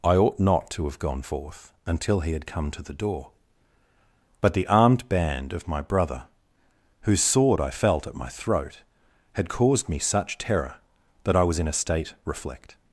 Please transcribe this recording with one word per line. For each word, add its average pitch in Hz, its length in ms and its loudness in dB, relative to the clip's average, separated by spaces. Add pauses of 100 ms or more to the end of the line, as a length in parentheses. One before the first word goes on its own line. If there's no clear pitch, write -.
I 87 120 4
ought 98 240 4
not 95 320 2
to 80 140 -4
have 71 120 -6
gone 67 240 -4
forth 71 540 -10 (120)
until 90 360 0
he 80 120 -2
had 78 140 -6
come 76 240 -4
to - 120 -12
the 73 100 -12
door; 82 380 -6 (1080)
but 95 120 2
the 92 140 -2
armed 120 420 6
band 71 440 0
of - 140 -10
my 76 140 -2
brother, 71 440 0 (760)
whose 101 200 2
sword 131 380 4
I 67 120 -2
felt 87 360 0
at - 80 -12
my 62 140 -10
throat, - 540 -4 (500)
had 92 160 -4
caused 127 400 2
me 76 100 -4
such - 380 -2
terror 82 380 -4 (500)
that 95 100 2
I 90 80 6
was 85 160 2
in 82 80 0
a 78 60 -2
state - 420 -4 (100)
reflect. - 520 -10 (160)